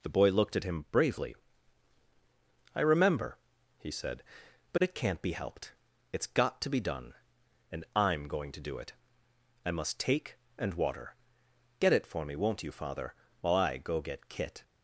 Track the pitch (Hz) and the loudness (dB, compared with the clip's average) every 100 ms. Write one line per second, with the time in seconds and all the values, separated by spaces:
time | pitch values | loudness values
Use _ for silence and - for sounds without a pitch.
0 | 85 90 101 98 101 98 92 82 - 120 | 0 6 6 6 2 0 -2 -4 0 2
1 | 151 - 64 - _ _ _ _ _ _ | 2 0 -8 -8 _ _ _ _ _ _
2 | _ _ _ _ _ _ _ - 151 160 | _ _ _ _ _ _ _ 0 4 6
3 | 196 151 - - _ _ _ _ - - | 4 2 -2 -10 _ _ _ _ -10 -6
4 | 67 64 - - - _ _ - 180 - | -6 -8 -12 -20 -20 _ _ 0 0 0
5 | 110 85 92 82 73 - - _ _ _ | -2 0 -4 -4 -8 -10 -18 _ _ _
6 | _ - - - 123 - 139 131 90 65 | _ -6 -2 0 0 -2 -4 -2 -2 -6
7 | 60 - _ _ _ _ _ 82 80 104 | -10 -20 _ _ _ _ _ -10 -2 2
8 | 101 78 73 76 73 76 71 64 - - | 2 2 -2 -6 -6 -8 -8 -8 -10 -16
9 | _ _ _ _ _ _ 87 85 76 - | _ _ _ _ _ _ -4 -2 -4 -4
10 | - 147 - - _ - 107 85 76 - | -2 -2 -4 -20 _ -6 -4 0 -2 -2
11 | - - _ _ _ _ _ _ 185 131 | -12 -18 _ _ _ _ _ _ 2 2
12 | - 82 73 73 107 104 76 - 73 69 | 0 -6 -4 -2 -2 -2 -8 -8 -6 -6
13 | 65 _ _ _ 85 90 87 65 76 80 | -8 _ _ _ 0 2 2 -2 -4 -4
14 | 71 69 _ - 78 - _ _ | -4 -10 _ -6 -6 -8 _ _